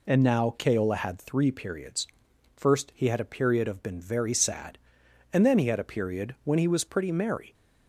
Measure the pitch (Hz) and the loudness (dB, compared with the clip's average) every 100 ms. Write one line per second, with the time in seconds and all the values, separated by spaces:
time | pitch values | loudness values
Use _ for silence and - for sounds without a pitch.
0 | - 135 127 117 117 - 143 113 107 104 | 2 4 4 4 0 0 2 2 2 0
1 | 101 87 - 131 143 131 98 80 69 - | -6 -10 -6 0 0 -2 -10 -10 -10 -8
2 | - _ _ _ _ _ 139 139 - _ | -10 _ _ _ _ _ 2 2 -2 _
3 | 127 113 107 - 127 120 110 98 110 87 | -2 -2 -6 -2 0 2 0 -6 -10 -10
4 | 87 117 113 123 - 78 80 - _ _ | -6 -4 -2 -2 -2 -4 -14 -20 _ _
5 | _ _ _ 180 233 247 120 107 95 110 | _ _ _ 4 6 4 2 0 -4 -4
6 | 92 90 107 131 - 156 170 170 - 202 | -4 -4 -8 -8 -2 0 2 0 -2 -4
7 | 190 165 220 160 - _ _ _ | -2 -2 -2 -4 -8 _ _ _